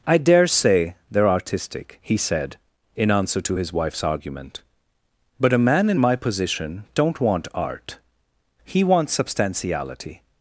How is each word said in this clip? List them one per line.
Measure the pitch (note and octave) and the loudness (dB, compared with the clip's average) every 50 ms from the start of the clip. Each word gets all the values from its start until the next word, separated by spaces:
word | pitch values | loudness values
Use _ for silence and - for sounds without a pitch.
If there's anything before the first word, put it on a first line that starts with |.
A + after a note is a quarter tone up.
| _ | _
'I | - E3 E3 | 2 2 2
dare | C#3 D#3+ F3 F3 F3+ | 6 6 6 6 6
say | E3+ - - - A#2 G2 F2+ E2 E2+ F2+ _ _ _ | 4 0 2 4 4 4 4 2 0 -6 _ _ _
they're | - G2+ G#2 G2+ | 0 2 4 4
artistic,' | F#2 F#2 - - - F2+ - - - - - - - _ | 2 2 0 -4 -6 -6 -6 -8 -12 -14 -14 -14 -20 _
he | _ - A2+ | _ -2 -2
said, | G#2 - - F2 D#2 C#2+ C2+ - _ _ _ _ _ _ _ _ | -2 0 -2 -2 -4 -4 -6 -10 _ _ _ _ _ _ _ _
in | - A2 G#2+ | -2 0 2
answer | G#2 G2+ F#2+ - - G2 | 2 0 0 -2 -4 -6
to | F2+ - F#2+ | -4 -2 -4
his | F#2 F#2 E2+ E2+ | -4 -4 -2 -2
wife's | E2 D#2+ D#2 - - - | -2 -2 -2 -4 -4 -4
argument, | D#2+ D#2 D2+ - C#2+ C#2 C#2 C2+ B1+ - - _ _ _ _ _ _ _ _ _ _ _ _ _ _ _ _ | -4 -4 -4 -6 -10 -12 -12 -14 -14 -18 -20 _ _ _ _ _ _ _ _ _ _ _ _ _ _ _ _
'but | C3 B2+ B2 | 2 2 4
a | |
man | A#2+ A#2+ B2 C#3 F3 G#3 G#3+ | 4 4 4 4 4 2 2
in | G3+ | 2
my | D#3+ B2 B2 B2+ | 2 2 2 0
position | B2+ - B2+ G#2 F#2+ F#2 F2 - - D#2+ D2+ E2+ G2 G#2+ _ _ | 0 -2 -4 -2 -2 -2 -4 -4 -6 -6 -8 -10 -12 -14 _ _
don't | - D3 E3 E3 - | 0 0 0 0 0
want | C3 A2 F#2+ F2 D#2+ - - | 0 0 0 0 -4 -6 -6
art | F2+ D#2+ C2+ B1 - _ - - _ _ _ _ _ _ _ _ _ _ _ _ _ _ | -6 -6 -6 -8 -12 _ -18 -20 _ _ _ _ _ _ _ _ _ _ _ _ _ _
he | - - F#3+ | -2 0 0
wants | F#3+ F3+ F#3 F3 D#3 - | 4 4 4 2 2 0
substantiality. | - - - - - - G#2 G2 F#2 - - F#2 E2 D2 C#2 C2+ B1+ _ - D#2+ D2+ - _ _ _ _ | -2 -4 -4 -2 -2 -2 -2 -2 -2 -4 -4 -4 -4 -4 -6 -8 -12 _ -14 -16 -16 -16 _ _ _ _